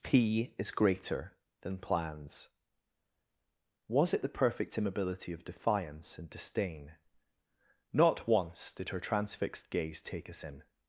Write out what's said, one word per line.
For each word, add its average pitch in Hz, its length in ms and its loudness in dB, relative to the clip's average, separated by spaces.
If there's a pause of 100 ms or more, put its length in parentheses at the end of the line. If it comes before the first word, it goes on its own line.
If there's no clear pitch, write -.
p 113 540 4
is - 140 2
greater 90 680 0 (240)
than 95 160 -6
plans 80 720 -4 (1400)
Was 139 260 4
it - 100 0
the 139 80 -2
perfect - 480 0
immobility 92 560 -2
of 85 100 -10
defiance 87 760 -2
and 85 120 -10
disdain? 80 640 -4 (1000)
Not 156 360 4
once 90 440 2
did - 180 -8
her 92 100 -4
transfixed - 720 -2
gaze 80 320 -2
take - 280 -8
us 85 140 -4
in. 71 220 -8 (260)